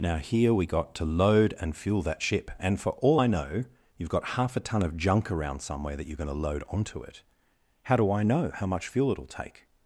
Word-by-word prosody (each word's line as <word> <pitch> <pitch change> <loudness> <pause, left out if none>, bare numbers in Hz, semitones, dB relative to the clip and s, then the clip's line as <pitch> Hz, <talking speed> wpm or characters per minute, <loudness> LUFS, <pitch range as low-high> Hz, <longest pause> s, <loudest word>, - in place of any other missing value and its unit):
Now 85 -3 0
here 115 +7 +3
we 95 -6 +3
got - - -3
to - - -4
load 100 +7 +5
and 80 -2 -5
fuel 100 0 -1
that 80 -2 -4
ship - - 0
and, 95 +1 -1
for - - -1
all 145 +3 +5
I 130 - +5
know, 105 - -1 0.3
you've 85 -3 -8
got - - 0
half 125 +1 0
a 125 - -1
ton 110 -4 -1
of 85 -2 -2
junk 95 +6 +2
around 75 -5 -4
somewhere 70 +1 -6
that 80 - -9
you're 75 - -11
going 75 - -5
to 70 - -6
load 75 -1 -3
onto 105 +4 -4
it. - - -17 0.6
How 130 -1 +4
do 105 -4 +3
I 105 +1 +1
know 120 +11 +2
how 100 - -5
much 95 -2 -3
fuel 135 +1 +1
it'll - - -4
take? - - -13
95 Hz, 245 wpm, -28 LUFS, 80-110 Hz, 0.6 s, load